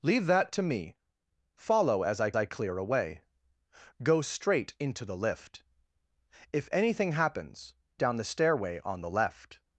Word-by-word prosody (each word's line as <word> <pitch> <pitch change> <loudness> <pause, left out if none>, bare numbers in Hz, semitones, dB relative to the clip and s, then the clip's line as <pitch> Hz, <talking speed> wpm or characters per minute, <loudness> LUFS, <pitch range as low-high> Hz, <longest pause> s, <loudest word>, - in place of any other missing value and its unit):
Leave 250 - +3
that 180 +3 +4
to 200 - -1
me, 125 - -3 0.6
follow - - +3
as - - -1
I - - +2
I - - +3
clear 90 - -5
a 95 - -3
way, - - -1 0.8
go 160 +1 +5
straight 200 +7 0
into 140 -4 -4
the 95 -3 -8
lift. 110 +4 -4 0.9
If 145 -2 -2
anything 205 -3 +2
happens, 115 - -2 0.2
down 120 +6 +1
the 110 - -3
stairway 145 - +1
on 95 -3 -5
the 85 - -7
left. 110 +5 -2
140 Hz, 155 wpm, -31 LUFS, -, 0.9 s, go